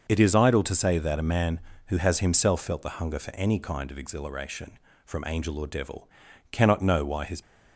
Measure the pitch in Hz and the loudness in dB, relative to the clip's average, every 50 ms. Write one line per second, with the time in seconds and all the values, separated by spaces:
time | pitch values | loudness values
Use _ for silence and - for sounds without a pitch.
0 | _ - 110 107 110 98 95 107 117 127 120 107 92 - 95 - - 92 90 82 | _ 0 4 6 6 6 6 6 6 6 6 4 2 2 -2 0 0 2 2 2
1 | 78 80 73 78 78 80 85 87 85 85 82 82 - - - - - - 98 87 | 0 -2 -2 0 0 0 0 0 0 0 -2 -4 -8 -16 -20 -20 -6 -2 -2 2
2 | 90 92 85 - 98 87 85 - - 104 90 82 - - 87 78 - - - - | 2 2 2 2 0 2 2 2 2 2 0 0 -2 -6 -8 -6 -8 -12 -8 -6
3 | 87 80 76 71 - - - - 95 107 110 92 73 - 82 69 67 67 69 69 | -6 -6 -6 -6 -8 -10 -8 -4 0 0 0 0 -2 -6 -6 -6 -6 -8 -10 -12
4 | 67 - - 78 71 73 67 69 69 69 - - - - - _ _ _ _ _ | -12 -10 -10 -10 -10 -10 -10 -10 -10 -10 -12 -12 -14 -16 -18 _ _ _ _ _
5 | _ - - 80 71 76 80 82 78 85 73 73 76 73 - 73 69 - - - | _ -8 -8 -6 -6 -4 -4 -4 -4 -4 -6 -6 -8 -6 -6 -8 -8 -8 -12 -16
6 | - _ _ - - - - - _ _ - - 117 107 104 - 95 95 90 78 | -16 _ _ -20 -20 -20 -20 -20 _ _ 2 4 6 6 6 4 4 2 2 2
7 | 73 71 73 73 73 - 87 - _ _ _ _ _ _ _ | 0 -2 -4 -6 -6 -8 -10 -14 _ _ _ _ _ _ _